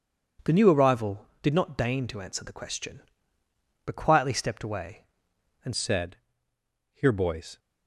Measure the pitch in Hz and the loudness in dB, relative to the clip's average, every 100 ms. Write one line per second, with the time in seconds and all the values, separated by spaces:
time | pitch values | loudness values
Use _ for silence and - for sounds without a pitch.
0 | _ _ _ _ - 170 220 143 135 123 | _ _ _ _ 2 6 6 6 4 2
1 | 107 101 - _ 151 156 - 139 120 131 | -2 -8 -14 _ 0 0 -2 -4 -4 -2
2 | 131 104 90 - - - - - - 135 | -6 -10 -12 -12 -12 -14 -12 -10 -12 -16
3 | _ _ _ _ _ _ _ _ - - | _ _ _ _ _ _ _ _ -12 -4
4 | - 156 135 117 127 - 110 101 85 - | 4 4 4 -4 -4 -8 -8 -8 -10 -16
5 | _ _ _ _ _ _ 131 - - 95 | _ _ _ _ _ _ -8 -8 -4 -4
6 | 87 - _ _ _ _ _ _ _ _ | -4 -14 _ _ _ _ _ _ _ _
7 | 139 98 90 82 - - _ _ | 0 2 -2 -2 -12 -20 _ _